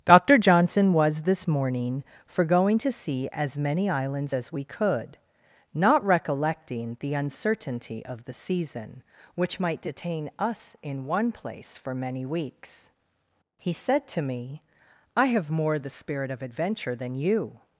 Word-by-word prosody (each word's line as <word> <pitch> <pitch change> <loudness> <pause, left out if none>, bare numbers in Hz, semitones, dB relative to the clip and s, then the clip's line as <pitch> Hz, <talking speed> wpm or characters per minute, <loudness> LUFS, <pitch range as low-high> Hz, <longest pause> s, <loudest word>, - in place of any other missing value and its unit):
Doctor 180 +11 +10
Johnson 185 0 +6
was 155 -1 +3
this 185 +1 +1
morning 130 -3 -1 0.2
for 180 - +1
going 185 +6 +4
to 270 +4 0
see 140 - -4
as 145 -3 -3
many 150 +7 0
islands 140 -2 -2
as 130 +2 -4
we 140 -3 -4
could; 190 +9 -2 0.6
not 300 -7 +5
recollecting 155 -8 0
the 145 0 -4
uncertainty 140 - -3
of 120 -1 -11
the 130 - -11
season, 130 - -5 0.3
which 180 0 -1
might 170 -5 -1
detain 160 -1 -6
us 215 +1 -4
in 135 -3 -7
one 205 +10 +1
place - - -12
for 130 - -7
many 130 0 -5
weeks. 155 -2 -7 0.7
He 175 - -3
said 270 - 0
to 170 - -2
me, 130 +2 -7 0.5
'I 245 +2 +6
have 220 - 0
more 155 -1 +1
the 140 -1 -9
spirit 135 0 -5
of 135 -1 -7
adventure 155 - -3
than 125 +1 -7
you.' 190 +11 -1
155 Hz, 150 wpm, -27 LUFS, 135-180 Hz, 0.7 s, Doctor